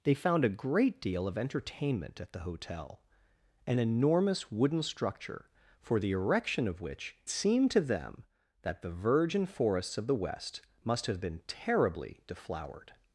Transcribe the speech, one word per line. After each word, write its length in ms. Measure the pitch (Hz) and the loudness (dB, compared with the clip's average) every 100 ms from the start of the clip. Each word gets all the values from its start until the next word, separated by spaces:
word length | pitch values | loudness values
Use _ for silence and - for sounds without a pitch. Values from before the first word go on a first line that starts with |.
They 100 | - | 4
found 300 | 139 180 170 | 2 4 4
a 60 | 127 | 2
great 500 | 98 131 175 254 - | 0 0 2 2 2
deal 280 | 104 87 95 | -2 0 -2
of 100 | 104 | -2
entertainment 800 | 131 143 - - 143 117 73 - | -2 -4 -6 -4 0 0 -4 -10
at 140 | - | -12
the 60 | - | -8
hotel, 600 | 87 82 - 85 73 - _ _ _ _ _ _ - | -8 -8 -8 -10 -10 -14 _ _ _ _ _ _ -2
an 100 | 123 | 2
enormous 720 | 113 113 143 170 196 190 - | 2 4 4 6 4 0 -4
wooden 300 | 107 139 160 | 0 2 2
structure, 680 | 151 - 107 - - - - _ _ _ | -4 -2 -4 -4 -12 -12 -14 _ _ _
for 200 | - 113 | 0 2
the 120 | 101 | 2
erection 560 | 95 98 202 - - 107 | 2 2 2 0 0 0
of 140 | 87 | -2
which 360 | 82 67 - - - | -8 -8 -12 -14 -10
seemed 420 | - 202 240 262 | 0 2 4 4
to 100 | 214 | 4
them 440 | 143 95 58 - - _ _ _ | 2 -2 -2 -14 -20 _ _ _
that 180 | - 90 | -6 -6
the 80 | 92 | -8
virgin 560 | 85 107 143 165 196 120 | -2 2 2 2 0 -2
forests 520 | - 117 92 - - | 0 2 2 -2 -6
of 100 | 113 | -2
the 80 | 131 | -2
West 460 | 85 - - - - _ | -2 -6 -10 -14 -18 _
must 220 | - 117 - | -4 -2 -2
have 140 | 92 | -4
been 220 | 92 80 - | -4 -6 -12
terribly 760 | - - 233 110 80 55 - - | -8 0 2 2 0 -10 -14 -14
deflowered. 680 | 104 - 80 73 - - - _ | -12 -8 -8 -8 -12 -20 -20 _